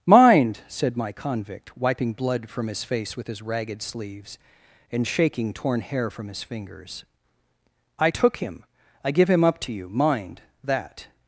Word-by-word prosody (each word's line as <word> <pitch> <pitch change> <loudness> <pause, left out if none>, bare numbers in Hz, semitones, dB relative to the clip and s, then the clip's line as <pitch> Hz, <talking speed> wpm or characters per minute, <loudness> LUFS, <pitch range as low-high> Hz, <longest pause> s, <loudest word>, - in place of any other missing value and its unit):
"Mind!" 195 - +9
said 125 -5 -2
my 115 -3 -3
convict, 105 -3 -8
wiping 125 -2 0
blood 125 -2 -3
from 115 0 -5
his 105 - -4
face 110 -5 -4
with 120 - -9
his 110 -3 -8
ragged 110 -1 -5
sleeves, 100 -3 -8 0.5
and 120 0 -1
shaking 120 - 0
torn 125 -1 -2
hair 125 -4 -3
from 110 -1 -11
his 100 -2 -7
fingers: 105 -5 -11 0.9
"I 160 +1 +5
took 245 +8 +3
him! - - -8 0.4
I 135 - 0
give 180 +5 +5
him 180 -3 +5
up 165 0 +4
to 120 - -5
you! 95 -4 -9
Mind 115 - -1 0.2
that!" - - -4
120 Hz, 165 wpm, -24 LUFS, 110-135 Hz, 0.9 s, Mind